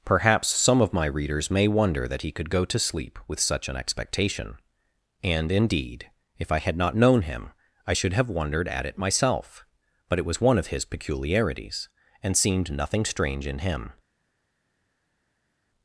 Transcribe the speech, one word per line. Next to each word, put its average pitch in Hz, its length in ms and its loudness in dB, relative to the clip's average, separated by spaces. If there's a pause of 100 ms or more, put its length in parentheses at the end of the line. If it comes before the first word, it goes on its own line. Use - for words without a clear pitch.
Perhaps 104 440 4
some 127 320 4
of 104 120 4
my 82 120 2
readers 73 460 -2
may 98 160 4
wonder 98 400 2
that - 160 -4
he 80 100 -6
could 80 180 -6
go 92 160 2
to 117 140 -2
sleep - 480 -6
with 78 140 -6
such - 260 -2
an 65 80 -6
expectation; - 840 -4 (680)
and, 80 260 0
indeed, 78 580 0 (280)
if - 160 -2
I 78 60 2
had 80 180 -2
not 87 180 0
known 120 280 6
him, 60 260 -8 (380)
I - 80 2
should - 180 0
have 123 160 0
wondered 82 400 -2
at 65 180 -4
it - 120 -8
myself; 98 680 -2 (460)
but 87 80 0
it 90 80 -2
was 85 120 -4
one 120 200 4
of 82 80 0
his - 180 -6
peculiarities, 78 1040 -4 (340)
and 95 140 0
seemed 92 340 2
nothing 76 360 -2
strange 69 400 -2
in 69 140 -6
him. 76 340 -4 (1900)